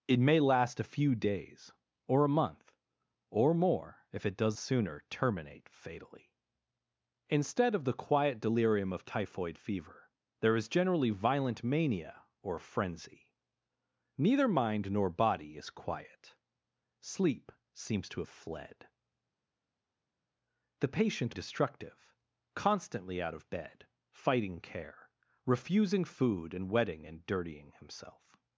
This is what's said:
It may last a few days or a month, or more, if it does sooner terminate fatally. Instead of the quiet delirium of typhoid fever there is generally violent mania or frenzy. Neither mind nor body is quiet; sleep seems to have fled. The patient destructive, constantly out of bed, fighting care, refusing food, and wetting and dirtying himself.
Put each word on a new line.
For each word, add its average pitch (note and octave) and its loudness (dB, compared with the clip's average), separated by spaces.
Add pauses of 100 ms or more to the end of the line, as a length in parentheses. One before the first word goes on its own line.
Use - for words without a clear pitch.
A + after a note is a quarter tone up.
It B2+ 4
may D3 6
last B2+ 4
a A2 -4
few C#3+ 2
days G2+ -4 (360)
or C#3 4
a C#3+ 2
month, A#2 -4 (540)
or B2+ 4
more, C#3+ 0
if - -8
it G2 0
does A2 0
sooner F#2 -2
terminate E2+ -4
fatally. - -16 (960)
Instead G#3+ 2
of D#3 -2
the B2 0
quiet C#3+ 0
delirium A2 2
of F2+ -8
typhoid F#2 -6
fever - -8 (400)
there A2+ 4
is A2 0
generally F3 2
violent A#2+ 0
mania A#2+ -2 (200)
or F2 -4
frenzy. - -6 (800)
Neither C4 4
mind G#2+ 2
nor G2 2
body E2 0
is - -12
quiet; - -10 (640)
sleep - -2 (220)
seems - -4
to - -8
have D#2+ -6
fled. - -14 (1900)
The C#3 0
patient D#3+ 0
destructive, - -6 (400)
constantly F#2 -2
out E2 -4
of - -16
bed, E2 -10 (260)
fighting G2+ -2
care, - -14 (340)
refusing F3+ 2
food, F#2 -2
and F#2 -6
wetting F#2+ 0
and E2 -16
dirtying D#2+ -4
himself. - -20 (180)